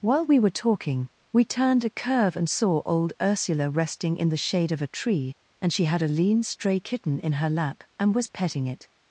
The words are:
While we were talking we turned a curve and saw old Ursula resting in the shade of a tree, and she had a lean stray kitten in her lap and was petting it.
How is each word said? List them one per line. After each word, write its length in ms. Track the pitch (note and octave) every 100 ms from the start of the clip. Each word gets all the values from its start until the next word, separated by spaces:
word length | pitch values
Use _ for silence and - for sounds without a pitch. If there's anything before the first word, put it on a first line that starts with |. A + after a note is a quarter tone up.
While 240 | G3+ C#4+
we 140 | D#4 C#4+
were 100 | G#3
talking 600 | - A#3 G#3 - C3 B2+ _ _
we 140 | A#3
turned 400 | A#3+ A#3+ B3+ B3+
a 40 | A#3
curve 440 | - B3 C4 G3
and 140 | E3 E3+
saw 320 | - G#3 D#3 -
old 260 | E3 E3 -
Ursula 480 | F#3+ G3+ - D#3 C#3+
resting 480 | D3 E3 - E3+ E3
in 120 | E3
the 60 |
shade 360 | D#3 - F#3 E3
of 100 | D#3
a 60 | D3
tree, 480 | - A#3+ F3+ C3 - _ _
and 100 | F3+
she 140 | -
had 160 | D#3+ E3
a 60 | D#3+
lean 340 | D3+ F#3 A3
stray 380 | A3+ - G3 F#3+
kitten 400 | - A#3+ D#3 C#3+
in 140 | D#3+
her 180 | C#3+ D#3
lap 320 | D#3 D3 - - -
and 160 | G3+
was 120 | G#3+ A#3
petting 380 | - F3+ D3
it. 240 | C3 B2+ - _ _